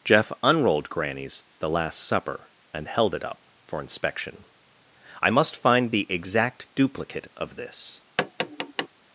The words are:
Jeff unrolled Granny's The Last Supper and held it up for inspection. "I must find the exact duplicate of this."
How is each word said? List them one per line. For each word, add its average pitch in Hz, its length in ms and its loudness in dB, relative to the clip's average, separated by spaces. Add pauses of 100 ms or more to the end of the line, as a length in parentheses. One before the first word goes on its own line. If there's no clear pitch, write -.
Jeff 107 280 2 (100)
unrolled 120 480 2
Granny's 67 540 -6 (160)
The 82 80 -2
Last 80 340 -2
Supper - 480 -2 (240)
and 78 140 -8
held 104 260 2
it 76 100 -6
up - 180 -10 (240)
for 76 160 -6
inspection. - 640 -6 (760)
"I 95 80 6
must 127 240 4
find 123 360 4
the 107 200 2
exact 95 680 -2
duplicate - 640 0
of - 180 -6
this." - 460 -8 (1120)